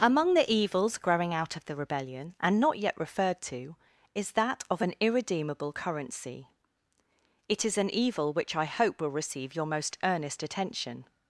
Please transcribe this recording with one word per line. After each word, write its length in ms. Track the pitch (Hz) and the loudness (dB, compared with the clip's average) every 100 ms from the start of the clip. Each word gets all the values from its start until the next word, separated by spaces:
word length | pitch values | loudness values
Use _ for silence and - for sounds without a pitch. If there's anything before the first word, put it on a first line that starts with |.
Among 300 | 233 277 349 | 6 6 6
the 180 | 359 - | 6 6
evils 480 | 220 208 185 214 - | 4 4 2 0 0
growing 360 | 185 170 175 | 2 2 2
out 240 | 165 165 165 | -2 -4 -8
of 80 | |
the 100 | - | -8
rebellion, 580 | 147 143 143 131 131 156 - | -6 -4 -4 -4 -10 -12 -2
and 180 | 180 208 | 2 4
not 220 | 302 - | 4 2
yet 180 | 202 - | -2 -2
referred 440 | 156 - 190 180 | -6 0 0 0
to, 340 | - 127 131 165 _ _ _ | -6 -10 -10 -16 _ _ _
is 160 | 208 196 | -6 -2
that 320 | - 226 - - | 0 0 -2 -2
of 100 | 180 | 0
an 120 | 208 - | 0 2
irredeemable 720 | 220 247 226 170 151 147 147 | 2 2 0 -2 -2 -4 -6
currency. 760 | - 180 151 127 - 131 127 131 _ _ _ _ _ _ _ _ _ - | -4 -4 -4 -6 -10 -10 -12 -16 _ _ _ _ _ _ _ _ _ -4
It 180 | 214 220 | -2 0
is 120 | 208 | 0
an 120 | 196 | 0
evil 420 | - 247 185 147 | 2 0 0 0
which 220 | 151 - | 0 -2
I 120 | 165 156 | -2 -2
hope 360 | - 226 - | 2 2 2
will 100 | 151 | -4
receive 460 | 143 - 139 135 156 | -4 -6 -8 -8 -6
your 100 | 156 | -2
most 320 | 151 147 - | -2 -4 -2
earnest 400 | 185 180 147 - | 0 0 -2 -6
attention. 600 | 156 - 190 - 131 123 127 _ | -6 -4 -4 -4 -8 -10 -16 _